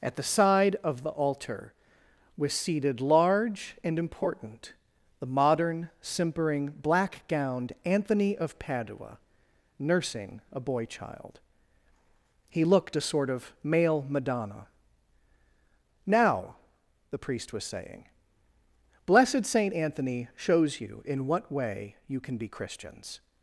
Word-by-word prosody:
At - - -4
the - - -6
side 195 -1 +5
of 145 -6 -3
the 155 - -3
altar 140 -1 -4 0.6
was 145 -1 -1
seated 140 -7 -1
large 195 - +3
and 165 -1 -1
important 160 - -6 0.5
the 140 - -8
modern, 165 +5 +2
simpering, 155 -4 -2
black 180 +5 +1
gowned 130 -5 -2
Anthony 205 +2 +2
of 165 -6 -5
Padua, 120 -7 -8 0.6
nursing 125 - -2
a 135 - -7
boy 125 -3 -3
child. - - -14 1.1
He 165 - +1
looked 175 -1 +4
a 150 - +1
sort 140 -2 0
of 130 0 -6
male 160 -1 +3
Madonna. 120 -8 -4 1.4
"Now," 225 +4 +4 0.6
the - - -6
priest - - -7
was - - -6
saying, - - -10 1.0
"blessed 255 -2 +7
Saint 210 -5 +2
Anthony 135 -7 -3
shows 155 -5 +2
you 110 0 -12
in 135 -2 -4
what 170 +1 -1
way 105 -7 -5
you 135 -2 -5
can 130 -2 -7
be 115 0 -7
Christians. - - -12
150 Hz, 120 wpm, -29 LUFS, 130-170 Hz, 1.4 s, blessed